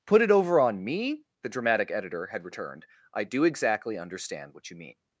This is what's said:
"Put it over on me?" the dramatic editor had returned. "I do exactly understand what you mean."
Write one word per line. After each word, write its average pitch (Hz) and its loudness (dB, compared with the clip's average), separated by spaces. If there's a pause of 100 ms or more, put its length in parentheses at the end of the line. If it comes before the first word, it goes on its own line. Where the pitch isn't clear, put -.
"Put 214 6
it 220 4
over 175 6
on 110 2
me?" 233 -6 (180)
the 127 -8
dramatic 113 0
editor 90 -6
had 98 -10
returned. 80 -12 (280)
"I 107 -4
do 123 -2
exactly 117 0
understand 85 -10
what - -20
you 90 -16
mean." 80 -18 (240)